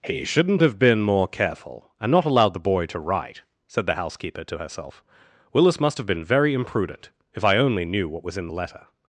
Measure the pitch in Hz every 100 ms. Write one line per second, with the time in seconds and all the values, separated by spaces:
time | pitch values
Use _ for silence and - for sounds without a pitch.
0 | - 80 69 147 180 196 160 98 127 110
1 | 104 98 92 - 92 71 - 62 _ _
2 | 131 175 156 127 107 87 90 92 82 87
3 | 78 95 - - _ _ _ - 92 95
4 | 82 - 82 80 80 80 80 - 71 -
5 | _ _ _ _ _ 131 180 165 147 -
6 | 101 82 82 131 147 135 123 117 85 67
7 | - _ _ - 104 101 139 104 85 101
8 | 85 82 87 92 85 85 87 - _ _